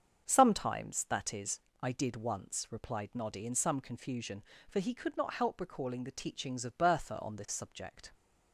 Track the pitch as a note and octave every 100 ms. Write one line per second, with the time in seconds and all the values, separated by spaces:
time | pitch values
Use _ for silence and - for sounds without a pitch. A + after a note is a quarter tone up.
0 | _ _ - - B3+ G3 A2+ A2 A2 -
1 | - A2 - G#2 G2+ - _ _ B2+ B2
2 | C3 A2 A2+ G2+ - - - A2 - A2
3 | G#2 - G#2+ G2 A#3 B3 F3 C#3 - A#2+
4 | - B2 - G2+ - - - G3+ F#3+ A#3+
5 | E4 D#4 C#4+ - A#3+ - F3+ - B2+ B2
6 | B2 - D3+ - C#3 B2+ A#2+ - E3+ E3
7 | - G#2+ G#2+ G#2 G#2 - G#2+ - F#2 -
8 | - - _ _ _